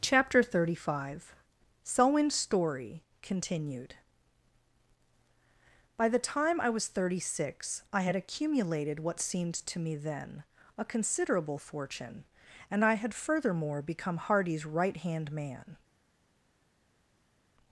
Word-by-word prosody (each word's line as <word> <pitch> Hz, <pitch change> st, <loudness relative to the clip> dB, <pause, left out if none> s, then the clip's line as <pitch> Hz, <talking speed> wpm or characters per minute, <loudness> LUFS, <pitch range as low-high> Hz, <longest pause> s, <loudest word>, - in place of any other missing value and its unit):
CHAPTER 260 Hz, -2 st, +7 dB
thirty 170 Hz, -8 st, 0 dB
five 140 Hz, +4 st, -9 dB, 0.5 s
SELWYN'S 290 Hz, +3 st, +5 dB
STORY, 165 Hz, -, 0 dB, 0.2 s
CONTINUED 155 Hz, -, -4 dB, 2.0 s
By 225 Hz, 0 st, +4 dB
the 245 Hz, -, +5 dB
time 300 Hz, +7 st, +1 dB
I 240 Hz, -, +3 dB
was 220 Hz, -3 st, 0 dB
thirty 185 Hz, -1 st, -1 dB
six -, -, -3 dB
I 200 Hz, -, +3 dB
had 180 Hz, 0 st, +1 dB
accumulated 185 Hz, -, -1 dB
what 170 Hz, +2 st, -4 dB
seemed 175 Hz, -4 st, -1 dB
to 180 Hz, -, -4 dB
me 160 Hz, -2 st, -3 dB
then, 150 Hz, 0 st, -8 dB, 0.3 s
a 225 Hz, -, -5 dB
considerable 215 Hz, -, 0 dB
fortune, 145 Hz, -3 st, -9 dB, 0.5 s
and 205 Hz, +2 st, +3 dB
I 220 Hz, 0 st, +7 dB
had 220 Hz, +1 st, -4 dB
furthermore 175 Hz, -, 0 dB
become 170 Hz, +3 st, -4 dB
Hardy's 170 Hz, -4 st, +1 dB
right 170 Hz, +4 st, 0 dB
hand 160 Hz, -3 st, -4 dB
man. 145 Hz, -4 st, -9 dB
175 Hz, 110 wpm, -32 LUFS, 155-225 Hz, 2.0 s, CHAPTER